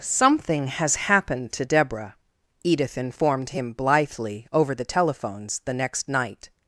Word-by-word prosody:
"Something 255 - +3
has 150 +1 +2
happened 150 - +2
to 135 - -3
Deborah," 120 -8 +1 0.5
Edith 150 -7 +1
informed 130 +1 -1
him 120 -3 -6
blithely, 130 -5 0
over 155 -3 +3
the 125 -2 -6
telephones 105 - -2
the 135 - -4
next 130 0 -3
night. 130 -7 -3
135 Hz, 135 wpm, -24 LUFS, 120-155 Hz, 0.5 s, Something